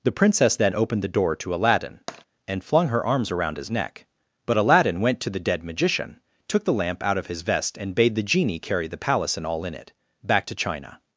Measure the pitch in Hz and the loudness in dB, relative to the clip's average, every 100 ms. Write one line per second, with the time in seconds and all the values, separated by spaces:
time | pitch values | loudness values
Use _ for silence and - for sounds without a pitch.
0 | 123 - 208 196 120 - 101 104 113 107 | -2 4 2 6 2 4 0 2 0 0
1 | 92 104 90 78 92 87 113 104 - 55 | 0 0 0 -2 -4 0 2 2 0 -12
2 | - - _ _ - 98 - 151 170 117 | -14 -14 _ _ -6 -6 2 2 2 0
3 | - 135 101 87 80 76 71 113 - - | 0 -2 0 -2 -2 -4 -4 -4 -4 -10
4 | _ _ _ _ - 107 107 170 135 87 | _ _ _ _ 0 2 6 6 4 2
5 | 117 123 - 95 87 87 82 80 175 - | 0 0 -4 -2 -2 -2 -4 -2 -2 -2
6 | - - _ _ - 214 196 117 87 90 | -6 -14 _ _ -4 -2 0 0 0 -2
7 | 101 95 - 85 92 87 - - 98 92 | 0 -2 -2 -6 0 0 -2 -8 -4 4
8 | 117 110 104 185 143 82 - 95 80 - | 4 4 0 0 0 -2 -2 -2 -2 -4
9 | - 127 78 - 80 80 90 76 - _ | -2 0 0 -4 -4 -4 -6 -10 -14 _
10 | _ _ 104 104 - - 98 78 64 - | _ _ 0 0 0 -6 -6 -6 -10 -20
11 | _ | _